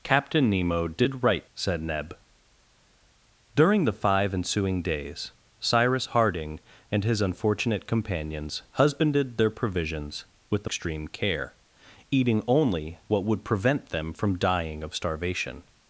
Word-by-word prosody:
"Captain 140 -1 +3
Nemo 85 -4 +1
did 125 +10 0
right," 110 -9 +3
said 85 - -2
Neb. 80 +1 -5 1.4
During 180 +5 +6
the 110 - +2
five 100 -1 +2
ensuing 95 0 0
days 75 -4 -5 0.3
Cyrus 125 +2 +3
Harding 85 -11 +1 0.3
and 105 -1 0
his 115 -1 +1
unfortunate 105 +2 0
companions 80 -9 -3
husbanded 145 -2 +2
their 110 -1 +4
provisions 80 -9 -4 0.2
with 105 0 -1
the 110 - -6
extreme 80 -8 -4
care, - - -3 0.5
eating 120 -5 +3
only 85 - +2
what 105 -2 +1
would 110 -3 0
prevent 125 +6 +1
them 80 0 -4
from 95 0 -1
dying 80 -4 0
of 75 - -8
starvation. 90 +2 -3
100 Hz, 130 wpm, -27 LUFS, 80-120 Hz, 1.4 s, During